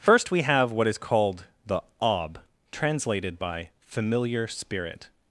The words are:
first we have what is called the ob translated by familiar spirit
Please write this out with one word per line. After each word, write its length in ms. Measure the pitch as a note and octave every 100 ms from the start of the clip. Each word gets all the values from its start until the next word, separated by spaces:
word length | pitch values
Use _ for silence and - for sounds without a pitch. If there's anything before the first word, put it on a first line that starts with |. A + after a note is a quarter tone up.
first 300 | - A#3+ -
we 100 | F3+
have 300 | D3+ C#3 B2
what 160 | A2+ A2
is 100 | G#2
called 480 | - A2+ G#2 F2+ - _
the 180 | - F#2 - _
ob 380 | A#2 F#2+ D#2 E2+ - _ _
translated 680 | - D3+ D#3 B2 G2+ F#2 E2+
by 320 | F2+ E2+ E2+ _
familiar 640 | _ - G#2+ A#2+ A#2+ A#2 A2+
spirit 640 | - - F#2+ E2+ - - _ _